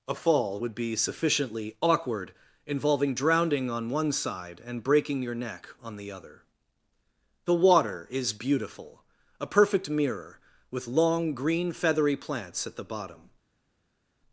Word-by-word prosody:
A - - -3
fall 140 -12 +1
would 115 0 -5
be 115 -1 -3
sufficiently 115 -4 0
awkward, 130 - +1 0.3
involving 140 -1 +1
drowning 150 -2 +2
on 115 -1 -4
one 150 +2 0
side 90 - -4
and 120 -2 -8
breaking 145 0 +2
your 120 -1 -5
neck 120 0 -8
on 115 -2 -10
the 100 0 -10
other. 95 -2 -15 1.0
The 175 - +3
water 170 - +5
is 125 -4 -1
beautiful 130 +6 -4 0.4
a - - -4
perfect 205 -3 +4
mirror, 150 -3 -3 0.3
with 125 -1 -7
long 165 +3 +2
green 165 +6 -1
feathery 155 -4 +2
plants 120 - -5
at - - -10
the - - -9
bottom. - - -10
140 Hz, 140 wpm, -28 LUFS, 115-160 Hz, 1.0 s, water